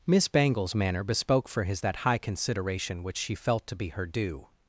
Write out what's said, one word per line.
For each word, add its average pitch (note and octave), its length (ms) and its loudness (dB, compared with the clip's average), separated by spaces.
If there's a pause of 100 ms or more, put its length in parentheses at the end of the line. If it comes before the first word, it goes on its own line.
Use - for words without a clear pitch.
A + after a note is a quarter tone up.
Miss F#3 200 6
Bangle's B2+ 460 2
manner F#2 300 2
bespoke B2 440 2
for - 160 -2
his F#2 180 -2
that G2 180 -2
high A#2+ 200 2
consideration F#2+ 840 -4
which F#2 160 -6
she - 160 -4
felt A2+ 320 -2
to G#2 100 -8
be F2+ 140 -6
her F#2 160 -6
due. E2+ 440 -4 (180)